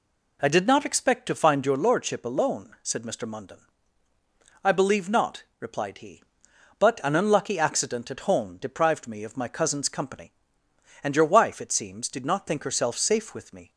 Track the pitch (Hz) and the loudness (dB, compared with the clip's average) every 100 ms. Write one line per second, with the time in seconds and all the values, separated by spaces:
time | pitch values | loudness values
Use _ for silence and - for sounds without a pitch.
0 | _ _ _ _ 143 170 196 277 285 - | _ _ _ _ 2 4 4 2 2 0
1 | - 147 - 147 160 143 135 135 208 220 | 0 0 -2 2 4 4 0 2 2 2
2 | - 123 117 139 262 127 95 - - - | -2 -6 -4 0 0 -2 -10 -14 -8 -8
3 | 113 - 110 107 95 - _ _ _ _ | -8 -10 -10 -10 -14 -20 _ _ _ _
4 | _ _ _ _ _ _ 196 185 196 208 | _ _ _ _ _ _ 0 2 2 2
5 | 180 220 143 - - _ 120 - 104 95 | 2 0 0 -6 -20 _ -10 -6 -6 -8
6 | 104 78 _ _ _ _ _ _ 214 226 | -18 -18 _ _ _ _ _ _ 4 4
7 | 139 156 208 208 196 185 156 - 135 120 | 0 2 4 2 2 0 0 0 -4 -6
8 | - 135 - 170 101 87 123 - 160 151 | -8 -6 0 0 -2 -10 -10 0 0 0
9 | - 107 107 - 120 - 165 143 139 - | -6 -10 -10 -8 -8 -2 -2 0 -4 -6
10 | 143 - 85 _ _ _ _ _ _ - | -8 -10 -18 _ _ _ _ _ _ -8
11 | 143 139 156 202 139 - 120 - 101 98 | -2 2 6 6 4 -2 -6 -6 -6 -10
12 | - 139 131 196 - 151 139 - 123 - | -8 -8 -4 -4 -2 -4 -4 -2 -2 0
13 | - 220 - 113 - 92 87 | 0 0 -2 -14 -14 -20 -20